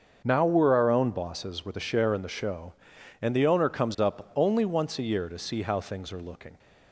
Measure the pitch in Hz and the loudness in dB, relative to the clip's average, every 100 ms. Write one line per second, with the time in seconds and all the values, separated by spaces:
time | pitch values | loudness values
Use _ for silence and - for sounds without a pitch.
0 | _ _ 123 135 170 170 147 123 120 123 | _ _ 0 2 4 4 6 6 6 4
1 | 127 92 85 87 98 85 98 95 - 117 | 2 -2 -6 -8 -10 -8 -8 -8 -2 2
2 | 110 101 92 - 107 87 85 - - - | 2 0 -4 -6 -6 -6 -12 -18 -20 -20
3 | - - 117 127 143 175 151 - 117 104 | -20 -6 -2 2 4 4 2 0 -2 2
4 | 104 - - - 175 220 208 165 151 - | 0 0 -8 0 2 2 0 -2 -2 -4
5 | 117 104 85 85 - 113 98 101 - 98 | -2 -2 -2 -8 -6 -6 -2 -4 -4 -10
6 | 92 92 87 85 80 85 _ _ _ | -10 -10 -12 -14 -18 -20 _ _ _